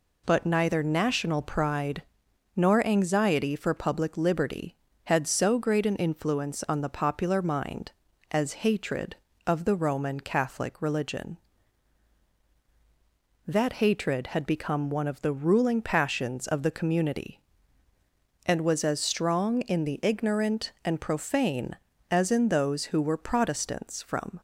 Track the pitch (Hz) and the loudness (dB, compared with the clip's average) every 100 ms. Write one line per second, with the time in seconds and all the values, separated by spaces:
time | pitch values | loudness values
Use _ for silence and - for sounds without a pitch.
0 | _ _ - 165 170 165 165 160 151 160 | _ _ 0 0 2 0 2 0 0 0
1 | 160 - 165 151 - - 151 147 143 139 | 0 0 -2 -2 -2 -2 0 -2 -4 -6
2 | - _ _ _ _ - 180 214 226 202 | -10 _ _ _ _ 2 4 4 4 2
3 | 180 196 214 147 143 147 170 160 160 147 | 2 2 4 2 0 -2 -2 0 -2 0
4 | 160 - 170 170 139 - 170 _ _ _ | -2 0 0 2 -2 -4 -12 _ _ _
5 | - 165 143 - 196 240 233 214 208 202 | 2 2 2 2 2 2 2 2 2 0
6 | 175 156 151 147 143 139 - 151 143 - | 0 0 -2 -2 -2 -6 -4 -2 -4 -2
7 | 147 - 175 190 180 143 - - - _ | -2 0 0 0 0 -2 -4 -10 -12 _
8 | _ _ _ 151 147 - 220 208 - - | _ _ _ -2 -2 0 0 0 -4 -6
9 | - - _ _ - 165 170 196 156 139 | -6 -14 _ _ -2 0 2 0 0 0
10 | 143 139 - 151 131 - 127 - 156 151 | -2 -6 -2 0 -2 -4 -6 -2 -2 0
11 | 143 - - 170 _ _ _ _ _ _ | -2 -6 -8 -12 _ _ _ _ _ _
12 | _ _ _ _ _ _ _ _ _ _ | _ _ _ _ _ _ _ _ _ _
13 | _ _ _ _ - 190 247 - 214 196 | _ _ _ _ -2 0 0 2 2 2
14 | - 131 127 165 147 156 - 147 143 147 | 0 -2 -2 -4 0 -2 0 -2 0 -2
15 | 147 135 151 139 156 214 247 233 - 170 | -2 -2 -2 0 4 6 6 0 2 2
16 | 143 - 123 127 - 147 151 - 165 165 | 2 -2 -4 -4 -2 0 0 0 0 2
17 | 156 - - - _ _ _ _ _ _ | 0 -2 -10 -16 _ _ _ _ _ _
18 | _ _ _ _ - 170 160 156 156 147 | _ _ _ _ -2 0 2 0 0 -2
19 | - - 165 170 208 247 - 175 151 - | -4 -2 0 2 0 -2 0 0 0 0
20 | 196 220 220 208 214 220 - _ 175 160 | -2 0 0 0 0 -2 -6 _ -4 -4
21 | - 151 - 277 233 131 - - _ _ | -2 -4 0 0 0 0 -6 -10 _ _
22 | _ 180 185 233 240 160 139 143 - 160 | _ 0 4 2 4 2 2 -2 0 0
23 | 147 160 - 240 190 147 - - - - | 0 -2 -2 0 0 -2 -6 -8 -8 -12
24 | - - - 175 | -6 -6 -6 -12